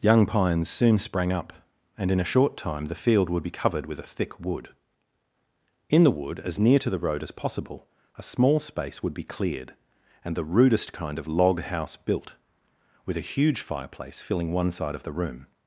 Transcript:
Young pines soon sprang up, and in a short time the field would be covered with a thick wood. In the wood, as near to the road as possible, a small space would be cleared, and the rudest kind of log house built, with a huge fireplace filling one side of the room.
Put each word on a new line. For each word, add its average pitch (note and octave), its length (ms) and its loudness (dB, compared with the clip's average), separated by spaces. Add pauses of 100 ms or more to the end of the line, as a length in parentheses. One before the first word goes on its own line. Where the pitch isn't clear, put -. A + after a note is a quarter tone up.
Young A2 220 8
pines F2 420 2
soon A#2 300 4
sprang F2+ 340 0
up, F2+ 220 -4 (420)
and F#2+ 140 -2
in F#2+ 100 4
a F2+ 120 -2
short C3 260 2
time D2+ 300 -6
the D#2+ 160 -8
field G2+ 280 4
would F2 140 -2
be D#2+ 160 -8
covered D#2+ 300 -2
with D2+ 100 -8
a - 180 -14
thick - 240 -6
wood. D#2 280 -6 (1200)
In E3+ 140 6
the C3 80 6
wood, D2 260 -6
as F#2 220 -6
near A#2+ 180 6
to B2+ 120 0
the F#2 100 -2
road D#2 240 -2
as - 80 -10
possible, - 560 -8 (280)
a - 60 -12
small C#3+ 380 2
space - 420 -8
would E2+ 120 -4
be - 200 -10
cleared, C#2 400 -6 (500)
and E2+ 120 -4
the E2+ 80 -2
rudest A2 480 4
kind D2 260 -6
of D#2 80 -8
log E2+ 360 2
house D#2+ 340 -6
built, - 400 -4 (720)
with F2 120 -4
a E2 140 -8
huge C#3+ 300 0
fireplace C#2 600 -10
filling E2+ 300 -2
one F2+ 180 2
side D2+ 240 -4
of D2 80 -10
the D#2 100 -8
room. D2 360 -6 (180)